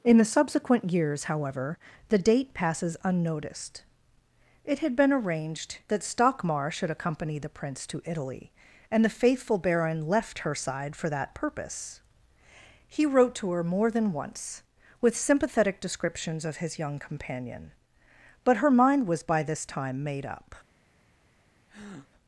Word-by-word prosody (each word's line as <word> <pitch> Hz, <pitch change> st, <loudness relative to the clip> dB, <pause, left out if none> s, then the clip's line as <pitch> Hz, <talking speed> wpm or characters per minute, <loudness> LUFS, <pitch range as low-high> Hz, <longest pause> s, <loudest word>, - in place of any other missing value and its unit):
In 235 Hz, -1 st, +9 dB
the 225 Hz, -, +8 dB
subsequent 250 Hz, -, +2 dB
years, 150 Hz, -6 st, 0 dB
however, 140 Hz, 0 st, -4 dB, 0.3 s
the 215 Hz, -, +6 dB
date 230 Hz, +7 st, +3 dB
passes 165 Hz, -1 st, -2 dB
unnoticed. 165 Hz, -5 st, -3 dB, 0.8 s
It 285 Hz, -2 st, -1 dB
had 310 Hz, -5 st, -1 dB
been 280 Hz, 0 st, +6 dB
arranged 160 Hz, -, -3 dB
that 210 Hz, -2 st, 0 dB
Stockmar 175 Hz, -, +1 dB
should 185 Hz, +1 st, -3 dB
accompany 160 Hz, -1 st, -4 dB
the 150 Hz, +1 st, -9 dB
Prince 140 Hz, -3 st, -9 dB
to -, -, -8 dB
Italy, 145 Hz, -7 st, -8 dB, 0.4 s
and 225 Hz, 0 st, +5 dB
the -, -, +4 dB
faithful 245 Hz, -1 st, +2 dB
Baron 165 Hz, -3 st, 0 dB
left 220 Hz, +6 st, 0 dB
her 155 Hz, -3 st, -3 dB
side 140 Hz, +3 st, -5 dB
for 170 Hz, -, -3 dB
that 145 Hz, -2 st, -4 dB
purpose. 300 Hz, -1 st, -7 dB, 0.9 s
He 305 Hz, -, +1 dB
wrote 255 Hz, -4 st, +5 dB
to 195 Hz, -8 st, -4 dB
her 175 Hz, -1 st, -1 dB
more 200 Hz, +7 st, +2 dB
than 220 Hz, -4 st, +1 dB
once 155 Hz, +10 st, -8 dB, 0.4 s
with 235 Hz, -1 st, +4 dB
sympathetic 240 Hz, -8 st, +2 dB
descriptions 170 Hz, -2 st, -4 dB
of 155 Hz, -3 st, -5 dB
his 165 Hz, -1 st, -6 dB
young 145 Hz, -2 st, -5 dB
companion; 125 Hz, -, -10 dB, 0.7 s
but 250 Hz, 0 st, +6 dB
her 295 Hz, 0 st, +5 dB
mind 260 Hz, 0 st, +6 dB
was 165 Hz, -1 st, -1 dB
by 160 Hz, -2 st, +2 dB
this 155 Hz, -1 st, -4 dB
time 135 Hz, 0 st, -6 dB
made 140 Hz, -1 st, -5 dB
up. -, -, -12 dB
175 Hz, 145 wpm, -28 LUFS, 155-235 Hz, 0.9 s, In